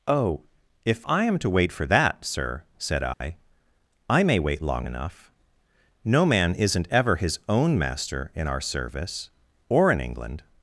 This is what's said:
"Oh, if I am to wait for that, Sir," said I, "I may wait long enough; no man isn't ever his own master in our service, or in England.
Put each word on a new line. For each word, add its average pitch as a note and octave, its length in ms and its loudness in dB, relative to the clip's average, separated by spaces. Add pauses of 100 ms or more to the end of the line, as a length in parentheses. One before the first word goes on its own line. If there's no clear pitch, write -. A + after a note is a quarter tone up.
"Oh, B2 340 0 (420)
if - 240 0
I F3+ 180 0
am G#3+ 140 2
to A#2 100 0
wait F2+ 220 4
for - 140 -4
that, A#2+ 400 2
Sir," B1 380 -6 (140)
said C#2+ 260 -4
I, B1+ 320 -6 (720)
"I D3 140 4
may C#3+ 160 4
wait D2 220 -2
long C2 260 -4
enough; B1 460 -10 (720)
no C3 220 4
man F#2+ 300 4
isn't F#2+ 340 0
ever A#2+ 280 2
his D#2+ 300 -4
own C3+ 300 2
master C2+ 560 -4
in D#2+ 140 -4
our C2+ 140 -4
service, C2+ 680 -8 (380)
or D3 240 2
in F2+ 80 0
England. A#1+ 440 -8 (200)